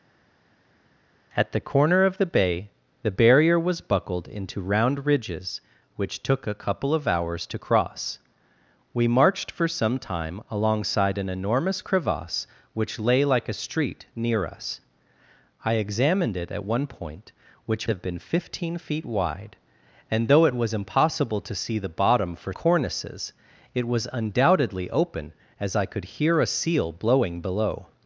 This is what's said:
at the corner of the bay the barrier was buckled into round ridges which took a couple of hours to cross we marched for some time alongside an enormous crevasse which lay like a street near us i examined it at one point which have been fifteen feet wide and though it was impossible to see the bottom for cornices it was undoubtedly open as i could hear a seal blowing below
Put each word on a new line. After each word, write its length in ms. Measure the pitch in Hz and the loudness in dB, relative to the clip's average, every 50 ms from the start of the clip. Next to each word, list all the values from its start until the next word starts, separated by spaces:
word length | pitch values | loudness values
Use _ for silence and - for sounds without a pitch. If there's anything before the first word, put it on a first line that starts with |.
| _ _ _ _ _ _ _ _ _ _ _ _ _ _ _ _ _ _ _ _ _ _ _ _ _ _ - | _ _ _ _ _ _ _ _ _ _ _ _ _ _ _ _ _ _ _ _ _ _ _ _ _ _ -2
at 180 | 123 110 - | -2 -2 0
the 100 | - 110 | -2 -6
corner 420 | - - - 135 147 160 180 185 190 | -6 0 2 2 4 4 4 4 4
of 160 | 190 185 - | 2 2 0
the 80 | 196 | -2
bay 440 | 170 - 117 95 90 85 87 101 104 _ _ _ _ _ _ | 2 2 2 2 2 0 -2 -6 -12 _ _ _ _ _ _
the 100 | - 110 | -4 -2
barrier 460 | 95 - 117 113 127 147 156 165 170 170 | 2 6 6 8 8 8 6 4 4 2
was 220 | 165 180 175 165 | 2 -2 -4 -4
buckled 480 | - _ 104 90 - - 90 90 85 - | 0 _ 0 0 0 -2 -6 -6 -6 -8
into 340 | 107 107 98 95 - 104 | -8 -8 -8 -6 -6 -6
round 440 | 87 95 101 107 113 131 143 139 135 | -2 0 2 2 2 2 0 0 2
ridges 540 | 147 147 127 110 - 85 80 90 - - - _ _ _ _ _ _ _ | 2 2 2 0 -6 -8 -8 -8 -10 -12 -14 _ _ _ _ _ _ _
which 280 | - 101 92 - - | -4 -4 -4 -4 -8
took 260 | - - 135 - - 107 | 0 0 0 0 0 -6
a 80 | 104 | -6
couple 380 | _ - - - - - 139 156 | _ -4 -4 -4 -2 0 -2 -2
of 120 | 156 143 | 0 0
hours 400 | 117 90 87 85 85 85 85 - - | 0 0 0 0 -2 -4 -6 -6 -8
to 100 | - 107 | -10 -10
cross 600 | - - 120 110 87 - - - - - - - _ _ _ _ _ _ _ _ _ _ _ _ _ _ _ | -2 2 2 2 2 0 -6 -10 -10 -10 -10 -12 _ _ _ _ _ _ _ _ _ _ _ _ _ _ _
we 120 | 120 120 | 0 2
marched 460 | 117 120 123 139 185 190 - - - | 2 4 6 4 4 4 0 -12 -12
for 160 | - - 170 160 | -4 -4 -4 -4
some 300 | - - 117 110 123 131 | 0 0 0 0 0 -2
time 420 | - - 92 85 80 80 85 101 - _ | -4 -4 -4 -4 -4 -4 -6 -10 -10 _
alongside 680 | 110 104 107 110 110 107 107 - - - 98 98 95 101 | -4 0 2 2 2 0 -2 -2 0 2 2 2 0 -2
an 120 | 95 95 | -4 -4
enormous 520 | 92 95 95 101 117 131 160 185 190 - | -4 -4 -2 0 0 0 0 -2 -4 -6
crevasse 680 | - - 196 185 151 113 80 78 82 - - - - _ - _ _ _ _ | -4 -2 -2 0 0 0 -2 -2 -6 -8 -8 -8 -8 _ -20 _ _ _ _
which 240 | 113 110 - - - | -4 -4 -4 -4 -2
lay 260 | 107 120 123 135 143 | 0 2 4 4 4
like 240 | 143 131 120 - - | 2 2 0 0 -4
a 60 | 107 | -6
street 520 | - - - - 165 151 98 - _ - _ _ | -6 -8 -6 -2 -2 -2 -2 -4 _ -18 _ _
near 280 | 117 113 120 117 104 87 | -4 -2 0 0 0 0
us 360 | - - - - - - - _ _ _ _ _ _ _ _ _ _ _ _ _ _ _ _ - | -2 -6 -10 -12 -12 -12 -12 _ _ _ _ _ _ _ _ _ _ _ _ _ _ _ _ -2
i 100 | 113 117 | 0 0
examined 600 | 113 104 101 104 107 127 151 185 202 180 120 90 | 0 0 -2 0 0 2 2 2 2 0 -2 -2
it 140 | 87 87 - | -4 -6 -4
at 140 | 98 95 98 | -6 -8 -2
one 220 | 98 113 127 143 143 | -2 -2 -2 -2 -4
point 440 | - - 90 78 76 95 - - _ _ _ - - _ _ | -8 -10 -10 -10 -10 -12 -16 -20 _ _ _ -20 -20 _ _
which 240 | - 110 107 - | -2 -2 -2 0
have 140 | - 107 92 | -4 -4 -2
been 180 | - 92 87 87 | -4 -6 -6 -6
fifteen 580 | - - - 175 - - - - 175 165 170 | -4 -2 -2 -2 -2 -4 -8 -6 -6 -4 -6
feet 280 | 170 - - 151 156 160 | -6 -4 -4 -6 -4 -4
wide 500 | - 113 101 90 80 73 98 101 104 - _ _ _ _ _ _ _ _ - _ _ | -2 -2 0 0 0 -2 -6 -10 -16 -18 _ _ _ _ _ _ _ _ -20 _ _
and 160 | 113 113 117 | 0 0 4
though 160 | 110 139 156 165 | 6 6 6 6
it 120 | 147 127 | 4 4
was 180 | 120 117 107 113 | 0 -2 0 0
impossible 680 | 104 101 - - 135 147 160 - - 143 113 110 104 | -4 -4 0 2 2 2 2 2 -2 -2 -2 -2 -6
to 160 | - - 104 | -4 -6 -8
see 240 | - - - 113 107 | -8 -4 -2 -2 -2
the 80 | 95 | -2
bottom 480 | 90 80 - 98 104 120 120 95 87 85 | -4 -2 0 2 4 4 4 2 -2 -6
for 160 | - - 101 | -8 -8 -10
cornices 840 | 92 - - 165 175 170 123 87 - - - - - - - - _ _ _ _ - - - _ _ | -10 0 2 2 2 2 0 -2 -4 -6 -10 -10 -12 -12 -14 -14 _ _ _ _ -20 -20 -20 _ _
it 140 | 123 120 | -4 -2
was 200 | 117 123 117 113 - - | 0 0 0 -2 -2 -4
undoubtedly 800 | 120 113 107 95 120 131 151 190 170 135 101 98 92 90 90 | -2 -2 0 2 4 4 4 4 4 2 -2 -2 -6 -6 -2
open 420 | - 135 175 - - 80 73 80 - _ _ _ _ _ | 0 0 0 0 -4 -8 -8 -8 -16 _ _ _ _ _
as 160 | 101 98 - | -6 -2 0
i 100 | 107 98 | -2 -2
could 200 | - - 107 90 | 0 -4 -8 -8
hear 340 | - - - 147 160 170 160 | -8 -4 -2 0 2 2 2
a 60 | 123 | 2
seal 460 | - - - - 165 175 139 87 82 | 0 -2 -4 -2 0 0 0 0 -2
blowing 500 | 80 - - 110 127 139 113 87 85 85 | -4 -2 2 2 4 4 2 0 -2 -4
below 460 | 82 95 92 104 110 98 - - 92 - _ _ _ | -4 -4 -2 0 0 -2 -2 -4 -10 -18 _ _ _